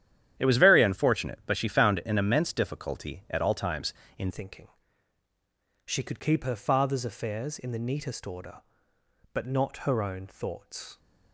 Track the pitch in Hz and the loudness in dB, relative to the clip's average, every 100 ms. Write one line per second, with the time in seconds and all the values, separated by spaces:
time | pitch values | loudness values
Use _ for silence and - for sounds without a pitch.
0 | _ _ _ _ 131 123 185 170 107 95 | _ _ _ _ 2 8 8 8 6 4
1 | 135 113 69 - - 101 110 - 113 98 | 2 2 -2 -8 -4 -2 2 4 4 4
2 | - 104 101 131 170 - 101 - - 67 | 0 0 2 0 0 -2 -4 -4 -8 -6
3 | 76 82 - 82 87 107 92 76 - - | -8 -12 -6 -2 0 0 -4 -4 -8 -12
4 | - - 95 - 92 - - _ _ _ | -20 -8 -6 -6 -12 -16 -20 _ _ _
5 | _ _ _ _ _ _ _ _ - - | _ _ _ _ _ _ _ _ -6 -6
6 | - 117 - 156 131 110 - 135 135 135 | -6 -6 0 0 0 -4 0 2 2 -2
7 | 117 - 113 107 139 - 127 117 120 147 | -4 -6 -6 -4 -6 -8 -6 -4 -4 -4
8 | 147 - 101 90 90 - _ _ _ _ | -6 -8 -10 -10 -12 -18 _ _ _ _
9 | _ _ _ - 123 135 135 - - 120 | _ _ _ -6 -2 0 0 -2 0 0
10 | 101 92 95 - 101 87 _ - - - | 0 -6 -12 -8 -6 -6 _ -16 -16 -20
11 | _ _ _ | _ _ _